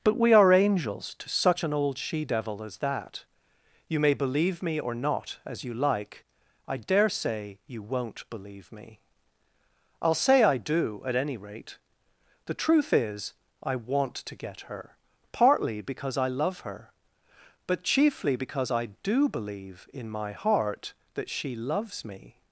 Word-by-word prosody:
"But 215 +1 +4
we 235 -1 +6
are 200 -4 +10
angels 185 - +2
to - - -11
such 180 -1 +3
an 150 -2 -1
old 145 -2 -1
she 155 +1 -3
devil 110 -5 -3
as 105 -3 -11
that. 140 -1 -4 0.6
You 155 -2 -1
may 150 -1 +5
believe 150 +7 0
me 160 -3 -2
or 120 -3 -4
not, 140 +5 -3
as - - -8
you 120 -2 -6
like. 120 -5 -2 0.4
I - - -3
dare 200 - +3
say 105 - -4
you 115 -4 -9
won't 120 +1 -6
believe 100 -4 -13
me." - - -17 1.0
"I'll 165 -1 +3
say 265 - +6
I 175 -11 +6
do, 130 -5 -2
at 125 -1 0
any 135 0 -1
rate." 105 +1 -13 0.7
"The - - -4
truth 315 -2 +3
is, 105 -3 0 0.3
I 130 - -2
want 130 +2 -2
to - - -8
get - - -10
her, - - -12 0.4
partly 105 -2 +4
because 135 +1 -6
I 130 -1 +1
love 155 +8 -2
her; - - -11 0.7
but - - -1
chiefly 270 - +3
because 130 0 -4
I 120 -1 0 0.2
do 260 +9 +3
believe 100 - -9
in 125 -5 -9
my 105 -1 -5
heart 195 - -1 0.2
that - - -5
she 130 -4 -4
loves 200 - -4
me." 100 -4 -14
135 Hz, 165 wpm, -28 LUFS, 110-170 Hz, 1.0 s, are